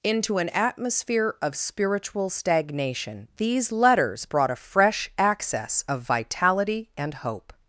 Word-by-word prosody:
Into 215 -2 +1
an 170 -1 -1
atmosphere 235 +1 0
of 150 -1 -2
spiritual 200 -1 -2
stagnation, 140 - -2
these 235 +2 0
letters 245 +3 +4
brought 140 -3 +1
a 125 - -2
fresh 195 - +2
access 195 - +1
of 140 -2 -3
vitality 185 - 0
and 145 +1 -5
hope. 115 -8 -8
195 Hz, 125 wpm, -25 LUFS, 140-220 Hz, -, letters